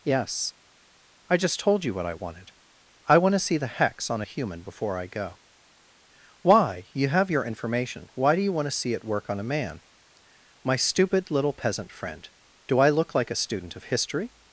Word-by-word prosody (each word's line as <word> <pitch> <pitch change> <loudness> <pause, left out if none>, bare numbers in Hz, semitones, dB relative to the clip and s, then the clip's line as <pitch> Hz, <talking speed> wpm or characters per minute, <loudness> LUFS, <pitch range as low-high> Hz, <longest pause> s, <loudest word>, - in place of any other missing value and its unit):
"Yes. 135 -4 0 0.7
I 180 - +5
just 180 -1 +1
told 205 -4 +2
you 120 - -2
what 90 -2 -5
I 85 - -5
wanted. 85 +2 -13 0.5
I - - +9
want 190 +2 +3
to 195 - +3
see 175 -3 +3
the 135 -3 -4
hex 120 - 0
on 115 -2 -3
a 105 - -7
human 95 - -7
before 100 0 -6
I 90 0 -7
go." - - -9 1.0
"Why? 90 +3 +5
You 140 0 0
have 185 +5 +2
your 145 -4 +1
information. 120 +2 -5
Why 140 +5 +3
do - - 0
you 200 -1 0
want 150 -3 -2
to 140 - +1
see 120 - +1
it - - -4
work 105 -1 -5
on 100 0 -4
a 115 +6 -7
man?" 150 -2 -4 0.8
"My 130 0 +1
stupid, 185 +6 +3
little 145 0 +1
peasant 120 -6 -4
friend, - - -11 0.4
do 130 -1 +2
I 140 +2 +7
look 160 +2 0
like 120 - 0
a - - +2
student 90 -3 -7
of - - -16
history?" - - -1
130 Hz, 200 wpm, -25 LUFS, 105-160 Hz, 1.0 s, I